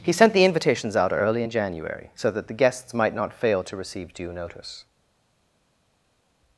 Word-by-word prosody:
He 175 - +2
sent 220 +6 +7
the 190 -1 +7
invitations 160 - +2
out 90 +1 +2
early 115 +2 +1
in 115 -1 -4
January 100 -8 -5
so - - -1
that - - -7
the - - -11
guests 125 +1 0
might 110 -2 +1
not - - -4
fail 90 - 0
to 95 +3 -11
receive 95 -2 -11
due 85 -1 -10
notice. 85 -1 -12
110 Hz, 175 wpm, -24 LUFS, 90-125 Hz, -, sent